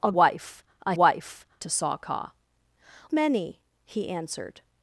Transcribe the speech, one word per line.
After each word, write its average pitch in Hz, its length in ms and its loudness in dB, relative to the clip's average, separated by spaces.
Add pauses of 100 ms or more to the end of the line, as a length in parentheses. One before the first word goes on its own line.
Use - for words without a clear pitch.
'A 208 80 2
wife,' - 520 2 (200)
I 190 100 0
wife - 520 2 (140)
to - 80 -12
Saw 147 280 -2
Ka. - 360 -8 (800)
'Many,' 294 480 0 (260)
he - 240 -6
answered. 165 520 -8 (220)